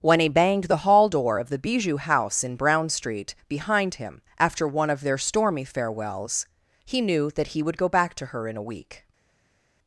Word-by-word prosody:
When 165 +1 +6
he 160 -1 +4
banged 185 +6 +3
the 180 +1 0
hall 210 +1 +8
door 135 - 0
of 120 - -6
the 140 - -4
bijou 205 - -1
house 140 - +1
in 125 -1 -7
Brown 155 +4 +2
Street 110 -8 -4
behind 190 +5 0
him - - -13 0.2
after 165 -1 +1
one 155 +1 -1
of 145 -1 -2
their 135 -2 -1
stormy 165 0 0
farewells 110 -4 -4 0.4
he 260 -1 -2
knew 160 -9 0
that 155 +1 -5
he 155 - 0
would 165 +1 -4
go 180 -1 +1
back 175 -2 +2
to 135 - -8
her 115 -3 -8
in 110 -1 -8
a 105 +3 -10
week. 110 - -15
155 Hz, 200 wpm, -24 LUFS, 130-180 Hz, 0.4 s, hall